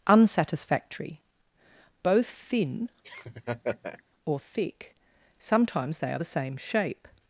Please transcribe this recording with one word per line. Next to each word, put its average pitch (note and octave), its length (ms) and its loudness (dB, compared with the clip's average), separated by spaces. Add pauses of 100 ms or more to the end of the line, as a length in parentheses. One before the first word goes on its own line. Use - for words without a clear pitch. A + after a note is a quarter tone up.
Unsatisfactory. - 1120 2 (800)
"Both G#3 240 4
thin" A3 640 -4 (1400)
(or C#3+ 140 -2
thick). - 580 -8 (400)
"Sometimes D#3+ 640 0
they B2+ 120 -4
are C3+ 80 -4
the E3 80 -4
same C3+ 320 -6
shape." - 520 -4 (200)